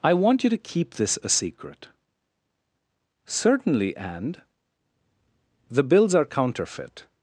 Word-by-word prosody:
I - - +5
want 225 +8 +3
you 250 - +4
to 230 - 0
keep 170 -4 -6
this 105 -4 0
a - - -7
secret." - - -2 1.4
"Certainly, 230 - 0
and" 85 -4 -9 1.3
"The 140 +5 +2
bills 185 +7 +4
are 155 - +5
counterfeit." 130 -4 -5
170 Hz, 115 wpm, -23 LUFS, -, 1.4 s, I